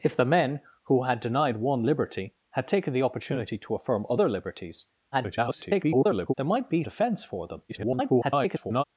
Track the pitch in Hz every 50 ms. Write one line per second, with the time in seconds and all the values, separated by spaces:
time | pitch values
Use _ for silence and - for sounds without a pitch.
0 | - 156 - - 123 127 165 180 151 127 147 143 _ - _ _ _ - 139 127
1 | 127 127 123 117 - 117 117 139 156 135 117 104 110 139 139 123 110 123 156 139
2 | 113 - - 98 95 92 _ _ _ _ - 135 - - - 196 185 160 127 127
3 | 135 123 - 117 - - 147 127 110 - 117 104 - - 110 98 - - 123 104
4 | 107 - 123 135 208 151 101 90 - 87 - - 95 85 82 - - _ _ _
5 | _ _ - 135 120 98 - - 127 117 - - - - 202 190 - 151 160 127
6 | - 214 131 95 85 - - - 135 156 208 269 254 - 160 170 147 107 - -
7 | 208 247 214 - - - - 92 80 - 82 - _ - - - - 117 131 127
8 | 139 - 135 123 - 143 - 143 127 135 - 156 - 101 113 127 143 _ _